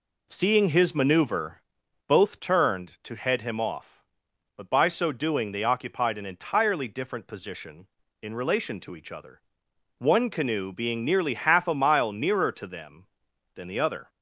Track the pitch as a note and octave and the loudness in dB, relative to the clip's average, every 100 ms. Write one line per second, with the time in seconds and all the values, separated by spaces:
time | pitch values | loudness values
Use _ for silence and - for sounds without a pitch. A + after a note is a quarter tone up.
0 | _ _ _ - G3 G#3+ G3 D3+ F3 D3 | _ _ _ -2 4 4 6 4 4 2
1 | C3+ E3 C#3 F2+ D#2 - _ _ _ _ | 4 4 4 -2 -4 -12 _ _ _ _
2 | _ D#3 G3+ - - F3+ C#3 F#2 F2 _ | _ 4 4 0 0 2 2 0 -6 _
3 | - A2+ C3 B2+ A#2 A2 A2 D2+ - _ | -14 -6 -2 -2 -2 -2 -2 -4 -14 _
4 | _ _ _ _ _ - F#2+ C3 E3+ - | _ _ _ _ _ -18 0 2 2 2
5 | E3 A#2+ D#3 C#3+ G#2+ G2+ A2 B2 B2+ - | -4 -2 -2 0 -2 0 0 0 -4 -2
6 | A#2+ G#2+ G2+ F2+ - G#3 A3 F3 B2 B2+ | -2 -2 -8 -12 -2 0 2 0 -4 -6
7 | B2+ A#2+ - G2+ G#2 F#2 E2 D#2 F#2 _ | -8 -10 -10 -12 -10 -10 -12 -18 -20 _
8 | _ _ G#2+ A2+ C3 G#3 - G2+ - E2+ | _ _ -10 -6 -2 -2 -2 -10 -10 -14
9 | - D#2+ C#2 - _ _ _ _ _ _ | -12 -14 -14 -20 _ _ _ _ _ _
10 | B2+ G3+ B3 E3+ C3 G#2+ F#2+ F#2 A#2 A#2 | 2 4 2 -2 -2 -2 -4 -4 -4 -2
11 | A#2+ F#3+ D#3+ A#2 D#3 E3+ E3+ D3 C#3 D3+ | 0 0 0 -2 2 2 2 0 4 4
12 | A#2 G#2 D3+ G3+ D3+ - G2 F2 D#2 D#2 | 2 -2 -2 0 -2 -2 -10 -10 -14 -20
13 | F#2+ _ _ _ _ - F2+ G2+ D3+ E2 | _ _ _ _ _ -12 -6 -2 -2 -4
14 | - _ | -14 _